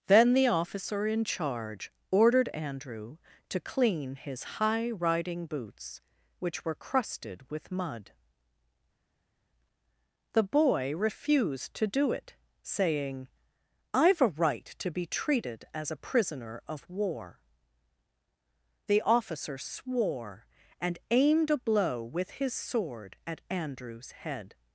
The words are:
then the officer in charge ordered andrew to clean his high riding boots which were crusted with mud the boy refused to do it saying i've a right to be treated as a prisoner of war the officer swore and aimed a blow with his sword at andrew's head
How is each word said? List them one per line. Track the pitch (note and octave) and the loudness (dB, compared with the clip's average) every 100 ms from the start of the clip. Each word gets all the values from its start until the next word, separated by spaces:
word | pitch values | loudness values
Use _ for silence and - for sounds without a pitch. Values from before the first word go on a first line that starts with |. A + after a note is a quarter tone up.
| - | 8
then | G#3 A#3+ | 8 8
the | B3+ C4 | 6 4
officer | F3 E3+ G3 - G3+ G#3+ | 2 0 -6 -6 -4 -2
in | A3 | -2
charge | A3+ - D3+ A#2+ A2 G#2 - _ _ | -2 -2 -2 -2 -6 -8 -12 _ _
ordered | F#3+ A3+ B3+ B3 | 6 6 6 2
andrew | - D3+ C3+ C#3 A2 A2 D#3 _ - _ | -4 -6 -6 -8 -8 -8 -12 _ -20 _
to | F3+ | -6
clean | - - A#3+ E3 C3+ | -4 2 2 2 -4
his | C3+ - B2+ | -6 -8 -8
high | - - G#3+ A3+ A#3 | -10 -2 0 0 -2
riding | G3+ E3+ E3 E3+ F3 | -2 0 0 0 -6
boots | E3+ D3 G#2+ - - - _ _ _ _ | -4 -6 -6 -12 -16 -16 _ _ _ _
which | F3 - | -6 -4
were | E3+ | -6
crusted | D3+ - C4 - - A2+ F#2 - | -8 0 0 0 -10 -10 -10 -8
with | D3+ - | -10 -6
mud | F#3 E3+ A#2 G2+ _ _ _ _ _ _ _ _ _ _ _ _ _ _ _ _ _ _ _ _ _ _ | -4 -4 -6 -12 _ _ _ _ _ _ _ _ _ _ _ _ _ _ _ _ _ _ _ _ _ _
the | A3+ | 0
boy | G3 D4 D#4 D#3+ C3 D#3+ | 2 4 4 4 0 -2
refused | G#3+ - - D4 F#3+ C3+ - | -2 -2 2 2 2 -2 -8
to | - G#3+ | -4 -2
do | C4+ C#4+ | 2 0
it | D3 - _ _ _ | 0 -6 _ _ _
saying | - - F3+ D3+ C#3 C3+ B2+ _ _ _ _ _ _ | -10 0 0 2 -2 -6 -12 _ _ _ _ _ _
i've | A#3 E4 F#4 | 4 4 6
a | A3+ | 2
right | D3 D#3+ A#2+ - - | 4 0 0 -10 -8
to | F#3 | -4
be | D#3 F3 | -4 -4
treated | - - C#4 B2+ A2+ - | -4 0 0 0 -8 -10
as | D#3 D3+ | -8 -6
a | D3+ | -8
prisoner | - B3+ F#3+ C#3 A#2 A2+ - | 0 0 0 -4 -8 -10 -8
of | D3+ - | -10 -8
war | F#3 G3+ B2+ F#2 - _ _ _ _ _ _ _ _ _ _ _ _ _ _ - | -4 -2 -4 -8 -14 _ _ _ _ _ _ _ _ _ _ _ _ _ _ 0
the | G#3 | 2
officer | - A#3+ - D#3 - C3+ | 4 2 0 -8 -8 -10
swore | - - B3+ B3+ G3 C3 A2 G2 _ _ _ _ | -10 -12 -4 0 0 -2 -6 -12 _ _ _ _
and | F3 E3+ _ | -4 -4 _
aimed | A#3+ D4 D#4 D4+ | 4 6 4 2
a | D4+ | 0
blow | - G#3+ F3 B2 | 2 2 2 -2
with | A#2 D#3+ F#3 - | -4 -4 -6 -4
his | C#3 | -4
sword | - - A#3+ E3 A#2 G2 - - | -4 -4 -4 -4 -8 -12 -12 -10
at | E3 _ | -10 _
andrew's | F#3 D#3 C3 B2 A#2 - | -4 -4 -6 -10 -12 -14
head | - D#3+ C3 G2 - _ | -12 -8 -8 -10 -18 _